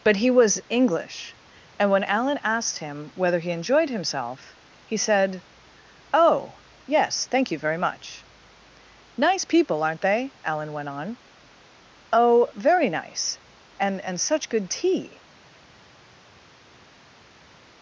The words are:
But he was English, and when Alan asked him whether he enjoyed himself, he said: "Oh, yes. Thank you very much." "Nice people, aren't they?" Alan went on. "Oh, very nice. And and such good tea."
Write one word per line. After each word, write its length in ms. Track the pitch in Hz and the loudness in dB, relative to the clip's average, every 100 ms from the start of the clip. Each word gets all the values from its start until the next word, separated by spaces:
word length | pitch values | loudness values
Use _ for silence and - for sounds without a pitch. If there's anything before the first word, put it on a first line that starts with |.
But 120 | 220 | 2
he 160 | 196 247 | 2 4
was 280 | 247 220 185 - | 6 4 2 -2
English, 680 | 233 254 165 - - - - - - - - | 0 2 0 -6 -14 -16 -20 -20 -20 -20 -2
and 140 | 202 | 2
when 140 | 196 | 2
Alan 340 | 196 208 262 285 | 2 -2 -2 -2
asked 360 | - 226 220 - | -2 -2 -4 -8
him 340 | 156 147 151 | -10 -10 -12
whether 260 | - 180 175 | -2 0 0
he 100 | 170 | -2
enjoyed 380 | 170 170 285 320 | -6 0 0 0
himself, 640 | 226 160 143 120 135 - - - - - | -4 -6 -6 -8 -10 -18 -20 -20 -20 -8
he 80 | |
said: 480 | 214 - 202 196 185 - - - - - - - | -4 0 2 2 -4 -16 -20 -20 -20 -20 -20 -2
"Oh, 480 | 302 330 208 - - - - - | 4 4 4 -4 -18 -20 -20 -2
yes. 400 | 294 160 - - | 0 0 -4 -2
Thank 240 | 262 262 | -2 -2
you 80 | 151 | -2
very 180 | 156 165 | -2 -2
much." 480 | 175 - - - - - - - - - - - - - | -4 -4 -16 -20 -20 -20 -20 -20 -20 -20 -20 -20 -16 0
"Nice 260 | 311 381 | 0 0
people, 400 | - 330 302 156 | 2 2 2 0
aren't 200 | 156 160 | -2 0
they?" 320 | 196 214 269 - | 0 0 -2 -8
Alan 260 | - 156 151 | -6 -4 -6
went 160 | 147 143 | -8 -8
on. 300 | 139 170 240 - - - - - - - - - | -8 -10 -12 -18 -20 -20 -20 -20 -20 -20 -20 0
"Oh, 340 | 226 240 240 240 | 4 6 6 4
very 340 | 208 240 359 254 | 2 2 4 2
nice. 500 | 151 - - - - - - - - | -2 -6 -8 -8 -8 -16 -20 -20 -4
And 220 | 196 190 | -4 -4
and 220 | - 180 | -8 -6
such 280 | - 302 - | -2 -4 -2
good 220 | 220 180 | -4 -4
tea." 500 | - 359 294 127 - - - - - - - - - - - - - - - - - - - - - - - - - - - | -4 -2 -2 -4 -18 -20 -20 -20 -20 -20 -20 -20 -20 -20 -20 -20 -20 -20 -20 -20 -20 -20 -20 -20 -20 -20 -20 -20 -20 -20 -20